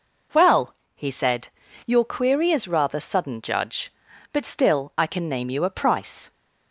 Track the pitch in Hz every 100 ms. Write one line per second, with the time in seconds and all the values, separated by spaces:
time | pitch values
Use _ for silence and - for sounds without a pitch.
0 | _ _ _ 302 359 170 120 _ _ _
1 | 139 - 131 123 - _ _ - - 240
2 | 233 - 254 285 339 302 190 165 143 151
3 | - 190 147 113 - 98 104 - - _
4 | _ - - 294 - - 247 147 139 -
5 | 160 185 170 131 123 135 180 - 262 131
6 | 98 - - _ _ _ _